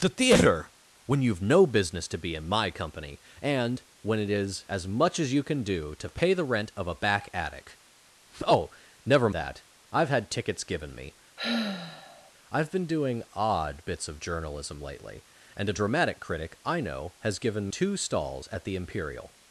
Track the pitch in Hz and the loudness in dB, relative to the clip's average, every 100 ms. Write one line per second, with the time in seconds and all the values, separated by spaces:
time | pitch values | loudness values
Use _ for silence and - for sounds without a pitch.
0 | 185 - 254 208 - 82 - - - - | 0 2 8 8 8 4 -2 -18 -20 -14
1 | - 139 123 92 98 170 175 110 92 90 | 0 4 4 2 6 8 8 6 2 -2
2 | - 92 87 80 80 107 101 - 82 80 | -4 -6 -4 -4 0 2 2 -2 -6 -6
3 | 73 71 - - 139 139 120 127 - - | -12 -14 -20 -6 -2 0 0 -2 -8 -8
4 | 101 110 101 104 101 98 - 98 90 110 | -2 0 2 0 0 -4 -6 -6 -2 2
5 | 175 - 139 143 139 147 101 90 76 76 | 2 2 0 0 0 -2 0 -2 -4 -10
6 | - - 170 185 143 113 110 - 87 85 | -10 0 2 2 2 0 -2 -6 -6 0
7 | 104 101 - 92 78 67 - - - - | 0 0 -2 -6 -6 -8 -18 -20 -20 -20
8 | - - - - - 135 76 - - - | -20 -20 -20 -6 2 2 2 -12 -20 -10
9 | - 139 117 85 69 - - - - - | 4 4 4 0 -6 -10 -18 -20 -4 0
10 | 156 135 101 - 110 95 - 85 73 60 | 2 0 0 -4 -4 -6 -6 -6 -6 -12
11 | 67 - - - 233 233 214 185 170 - | -14 -16 -20 -10 -4 -2 -2 -6 -12 -16
12 | - - - - - 139 156 190 170 160 | -20 -20 -20 -20 -6 -4 -2 -2 0 0
13 | 135 117 - - 107 90 76 76 - 85 | 0 -2 -4 -2 2 2 0 -6 -8 -6
14 | - 76 - 85 78 73 73 73 71 67 | -8 -8 -6 -4 -4 -8 -10 -10 -12 -12
15 | - 52 - - - - 104 95 104 147 | -14 -16 -18 -20 -16 -4 -2 0 2 4
16 | 147 90 - 82 82 - 127 170 101 67 | 2 -2 -6 -4 -6 -8 -4 -2 -4 -6
17 | 87 - 110 98 120 104 98 - 190 202 | -8 -4 -4 -2 -2 -2 -4 -2 -2 -2
18 | - 110 71 67 - 95 - 95 87 107 | -2 -2 -2 -6 -8 -8 -4 -6 -4 -6
19 | 78 62 - - - | -6 -8 -14 -20 -20